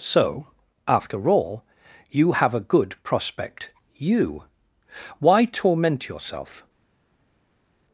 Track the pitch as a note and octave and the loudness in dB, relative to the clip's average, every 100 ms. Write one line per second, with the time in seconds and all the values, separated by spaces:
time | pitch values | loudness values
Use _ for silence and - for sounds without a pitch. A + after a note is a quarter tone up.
0 | - E3+ F2 C#2+ - _ _ _ - A#2 | 2 2 2 -4 -14 _ _ _ 0 0
1 | - G#2 B2 F#3+ E2+ A2 _ _ _ - | 0 -4 0 0 0 -10 _ _ _ -20
2 | _ C#3 E3+ - C3+ A#2 G2 E3+ F#2+ - | _ 0 2 2 0 0 2 2 2 -8
3 | - B2 - - - - - _ _ _ | -4 -4 -4 -10 -14 -14 -18 _ _ _
4 | D3 A#3 G#2 D2+ - _ _ _ _ - | -2 0 0 -4 -18 _ _ _ _ -20
5 | - - D3 G3+ A#3 - G3 E3 E3 C3+ | -20 0 4 6 4 2 0 2 2 0
6 | - D2+ - D2 C#2 - _ _ _ _ | -6 -12 -10 -10 -12 -18 _ _ _ _
7 | _ _ _ _ _ _ _ _ _ | _ _ _ _ _ _ _ _ _